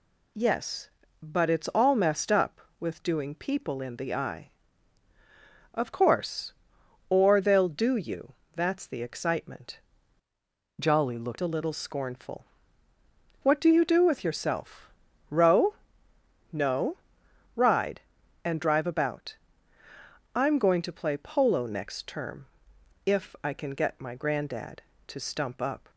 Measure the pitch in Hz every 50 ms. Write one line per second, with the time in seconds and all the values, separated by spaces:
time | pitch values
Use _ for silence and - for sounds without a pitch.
0 | _ _ _ _ _ _ _ 208 233 226 147 - - - - - - _ _ _
1 | _ _ _ _ - 156 151 175 170 160 165 160 - - - 214 247 277 277 233
2 | 185 160 151 - - - 208 190 - - _ - - _ _ _ 170 170 160 -
3 | _ 180 165 156 139 143 151 _ - - 277 285 - - 139 135 131 127 120 117
4 | 135 127 90 131 139 113 82 82 - _ _ _ _ _ _ _ _ _ _ _
5 | _ _ _ _ _ _ - - - - _ _ _ _ - - 240 - - -
6 | 381 349 147 104 - - - - - - _ _ _ _ _ _ _ _ _ _
7 | _ _ 185 190 190 196 202 202 185 202 196 190 185 180 147 - 220 254 269 226
8 | 147 113 95 87 - - - _ _ _ _ 170 170 180 190 185 - - 131 120
9 | 117 120 - - - 170 170 - - - 131 - 127 - - - _ _ _ _
10 | _ _ _ _ _ _ _ _ _ _ _ _ _ _ _ - - 160 151 156
11 | 147 127 120 117 117 120 117 - 180 170 160 156 156 160 151 - - - - 143
12 | 135 127 127 - - - - - _ _ _ _ _ _ _ _ _ _ _ _
13 | _ _ _ _ _ _ _ _ _ 262 294 285 - 330 320 330 330 - 330 339
14 | 359 359 277 - - 170 156 - - 160 123 80 - - - - - - _ _
15 | _ _ _ _ _ _ 147 160 170 165 170 214 330 214 - _ _ _ _ _
16 | _ _ _ _ _ _ _ _ _ _ - 151 143 135 127 131 170 277 370 _
17 | _ _ _ _ _ _ _ _ _ _ _ 233 247 233 175 123 95 73 - -
18 | _ _ _ _ _ _ _ _ _ 170 165 156 - 160 151 156 156 175 165 170
19 | 143 127 117 - _ - - _ _ _ _ _ _ _ _ _ _ - - -
20 | - - - _ _ _ _ 240 262 302 302 269 208 190 180 175 170 180 165 -
21 | - 156 143 143 - - - - 269 247 180 131 123 117 101 98 95 - - -
22 | - - - 156 131 - - 139 135 _ _ _ _ - - _ _ _ _ _
23 | _ 190 202 196 - - - - - 151 143 - - 139 139 139 156 - - _
24 | 135 123 123 131 - 151 151 147 147 143 127 113 - - - - _ _ _ _
25 | _ - - 139 - - - - 143 123 123 - 127 135 131 - _ - _